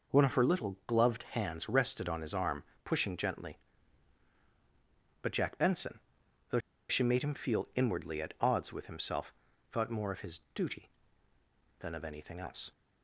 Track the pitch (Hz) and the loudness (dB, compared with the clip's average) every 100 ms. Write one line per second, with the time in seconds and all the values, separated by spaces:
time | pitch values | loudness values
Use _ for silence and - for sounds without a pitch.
0 | _ 135 139 131 127 180 104 95 - 113 | _ 6 6 6 4 4 0 -6 0 4
1 | 120 110 - 120 95 82 - 123 123 - | 4 2 -4 -2 -2 -4 2 2 2 -2
2 | 87 82 80 98 87 76 - _ - 160 | -2 -2 -2 -2 0 -2 -8 _ -4 -2
3 | 101 87 98 - 82 - _ _ _ _ | -2 -2 -4 -4 -10 -12 _ _ _ _
4 | _ _ _ _ _ _ _ _ _ _ | _ _ _ _ _ _ _ _ _ _
5 | _ _ 113 - 90 - 175 185 - - | _ _ -4 0 -2 2 2 2 -4 -8
6 | _ _ _ _ _ 120 - _ - - | _ _ _ _ _ -2 -2 _ -2 2
7 | 123 123 147 139 - 104 - - 127 87 | 4 2 0 -4 0 0 0 0 2 0
8 | 80 78 78 - 123 107 - 82 - 87 | -4 -6 -6 0 2 2 -2 -8 -10 -6
9 | - 76 - _ _ _ _ 123 113 113 | -4 -4 -6 _ _ _ _ -4 -2 -2
10 | 101 95 92 82 _ - 180 - - _ | -4 -4 -8 -12 _ -4 -4 -4 -14 _
11 | _ _ _ _ _ _ _ _ 85 80 | _ _ _ _ _ _ _ _ -8 -6
12 | 80 76 - 87 92 - - _ _ _ | -8 -10 -12 -10 -8 -8 -10 _ _ _